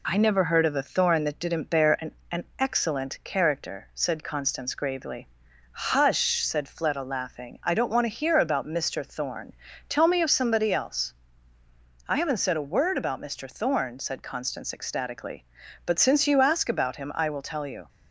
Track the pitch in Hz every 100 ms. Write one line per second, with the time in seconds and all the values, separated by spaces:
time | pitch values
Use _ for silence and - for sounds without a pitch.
0 | - 190 220 196 160 165 160 147 135 -
1 | 180 160 151 147 175 160 - 160 151 -
2 | 160 - - 175 - - 262 - 170 139
3 | 135 - - 196 170 143 - 98 - -
4 | - 160 - 147 135 - 127 - 143 135
5 | 135 123 - - - - - - - 269
6 | 285 170 - - - 156 139 - 160 139
7 | 131 131 127 - 123 - - 175 233 233
8 | 233 - 311 302 160 143 139 165 - 160
9 | 139 - 143 104 - - - - - -
10 | 330 349 330 - 247 220 214 170 120 -
11 | - _ - - - - - - - _
12 | - 214 339 233 - 156 143 190 339 339
13 | 160 131 139 - 131 - 240 254 131 123
14 | - 131 - 127 131 - - - - 139
15 | 127 123 92 73 _ - - - - 175
16 | - 285 - 285 269 339 - 156 127 -
17 | 143 - 156 147 - 156 143 110 82 _
18 | _